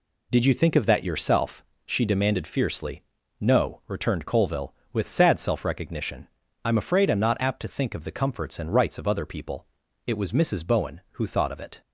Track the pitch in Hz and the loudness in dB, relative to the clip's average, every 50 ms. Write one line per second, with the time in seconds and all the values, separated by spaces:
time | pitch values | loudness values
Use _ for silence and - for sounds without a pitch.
0 | _ _ _ _ _ _ 117 123 120 135 127 - 165 165 - 151 104 101 107 - | _ _ _ _ _ _ 2 4 4 4 4 4 2 4 4 4 4 4 2 2
1 | - 90 80 - - - 120 76 69 - - - _ _ _ _ _ - - - | 2 -2 -2 -2 2 2 2 2 2 -2 -8 -20 _ _ _ _ _ -8 -2 -2
2 | 123 101 101 95 101 104 104 95 82 - - 139 113 78 - - 78 73 71 - | 2 2 2 2 2 2 2 0 -2 -2 -2 0 0 0 0 -2 -4 -6 -8 -10
3 | _ _ _ _ _ _ _ _ 101 113 131 110 73 67 - - _ - 101 90 | _ _ _ _ _ _ _ _ 2 4 4 4 2 0 -6 -12 _ -10 -8 -2
4 | - 120 101 85 76 - - 117 104 80 80 71 69 - _ _ _ _ - 117 | 0 0 0 0 -2 0 2 2 2 2 0 -4 -6 -8 _ _ _ _ -4 -4
5 | 104 - - - 180 170 127 - - - 80 - - 90 80 - 82 76 82 76 | -4 -2 2 4 4 4 4 2 0 -2 -2 -2 -2 -4 -4 -4 -8 -8 -6 -8
6 | 71 - - 64 - _ _ _ _ _ _ _ _ 117 117 110 - - 180 190 | -6 -8 -10 -12 -16 _ _ _ _ _ _ _ _ 0 0 0 0 2 2 2
7 | 202 160 117 101 107 113 117 - 127 135 - _ - 104 - - 135 117 - 87 | 4 4 2 2 2 0 0 0 -2 -4 -4 _ -8 -8 -4 -4 -4 -4 -4 -6
8 | 78 85 - - 135 139 - - 80 73 - - 80 78 92 127 113 80 - - | -8 -8 -4 -2 -2 -2 -2 -4 -6 -6 -4 -6 -4 0 2 2 2 2 -2 -4
9 | 78 101 104 92 78 - - - - - 69 67 _ _ _ _ _ _ _ _ | -2 -2 0 0 -4 -6 -8 -10 -8 -8 -10 -10 _ _ _ _ _ _ _ _
10 | _ - 117 104 101 82 95 143 165 - - 87 82 87 120 107 80 69 71 - | _ -4 -2 -2 -2 0 2 2 2 2 0 -2 0 0 0 0 0 -2 -8 -14
11 | _ _ _ - - - - 101 78 67 67 73 90 - - - _ _ | _ _ _ -8 -8 -2 0 -2 -2 -2 -4 -8 -12 -14 -16 -20 _ _